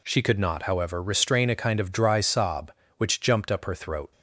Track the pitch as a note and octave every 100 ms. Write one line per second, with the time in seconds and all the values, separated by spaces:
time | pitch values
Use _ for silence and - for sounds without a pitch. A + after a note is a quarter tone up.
0 | - C3 A#2+ G#2 F#2 D#2+ - F#2 F2 F2
1 | F#2 G2+ - B2+ B2 A2+ A#2 G#2+ F#2+ F#2
2 | A2 G#2+ G#2 - F#2+ D2+ D2+ _ _ _
3 | A2+ - - A2+ G2 G2+ - F2 - D#2
4 | D2 _